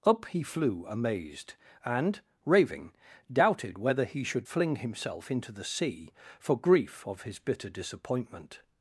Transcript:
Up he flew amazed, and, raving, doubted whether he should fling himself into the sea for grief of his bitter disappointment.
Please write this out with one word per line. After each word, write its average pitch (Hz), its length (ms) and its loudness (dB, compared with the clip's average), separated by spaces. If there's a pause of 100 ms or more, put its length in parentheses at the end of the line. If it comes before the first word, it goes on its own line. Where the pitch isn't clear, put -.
Up 220 220 4
he 170 180 -2
flew 110 440 0
amazed, 107 680 -4 (280)
and, 135 380 0 (240)
raving, 139 460 4 (400)
doubted 127 460 4
whether 127 280 2
he - 180 -6
should - 240 -2
fling 165 340 0
himself 101 540 -8
into 123 220 -2
the 101 120 -12
sea 87 480 -6 (280)
for - 180 2
grief 175 480 4
of 98 160 -8
his - 180 -10
bitter - 300 -4
disappointment. 92 920 -8 (180)